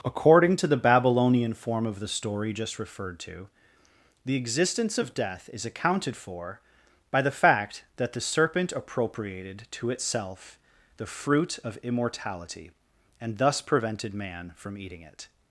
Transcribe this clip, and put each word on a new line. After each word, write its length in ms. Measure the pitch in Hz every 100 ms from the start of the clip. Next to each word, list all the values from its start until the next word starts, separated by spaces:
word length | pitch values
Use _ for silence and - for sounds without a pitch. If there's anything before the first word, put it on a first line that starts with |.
According 540 | 131 - 151 165 175 196
to 100 | 165
the 100 | 139
Babylonian 760 | 120 123 127 123 123 123 117
form 320 | 110 - 113
of 140 | 113 98
the 80 | 104
story 460 | - 110 104 107
just 260 | 107 110 -
referred 400 | 107 - 98 85
to, 280 | - 85 98 _ _ _ _ _ _ _
the 100 | 127
existence 640 | 135 120 120 185 - 226 233
of 160 | 233
death 360 | - 104 92 -
is 120 | 110
accounted 500 | 113 - 170 190 -
for 440 | 113 - 87 87 98 _ _ _ _ _
by 100 | 135
the 100 | 135
fact 520 | - 175 120 104 - _ -
that 160 | -
the 80 | -
serpent 500 | - - 160 180 180
appropriated 960 | 127 - - 113 - 104 92 95 98 -
to 180 | - 120
itself 680 | 123 - 117 95 92 - - _ _ _ _
the 80 |
fruit 540 | 104 - - 143 170 -
of 140 | 117 104
immortality, 880 | 120 120 120 - 107 92 85 87 80 _ _ _ _ _
and 180 | 117 107
thus 240 | 135 143
prevented 520 | - 143 110 110 107
man 400 | 101 98 87 87
from 220 | 85 101 101
eating 240 | 95 87
it. 260 | 80 - - _ _